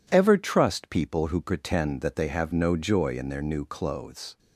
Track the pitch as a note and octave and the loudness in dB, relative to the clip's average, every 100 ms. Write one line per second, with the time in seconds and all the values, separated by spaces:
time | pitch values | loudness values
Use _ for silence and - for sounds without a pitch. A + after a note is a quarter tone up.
0 | _ F#3 G3 G3+ - F#3+ C3+ - - F#2 | _ 4 6 4 4 2 2 0 -4 -2
1 | D2 E2 D#2+ E2+ - E2+ - F2 D2+ C2+ | 0 0 0 -2 -2 -6 -2 0 0 -2
2 | D2 - D#2 E2 D#2+ E2+ E2+ F2 F2+ G2+ | -4 -2 -4 -2 -2 0 2 0 0 0
3 | C#2+ B1 C2+ C#2 D2 D2+ C#2+ - D2+ C#2+ | 0 -4 -6 -6 -4 -4 -6 -6 -6 -6
4 | A1 - - - _ | -10 -16 -18 -18 _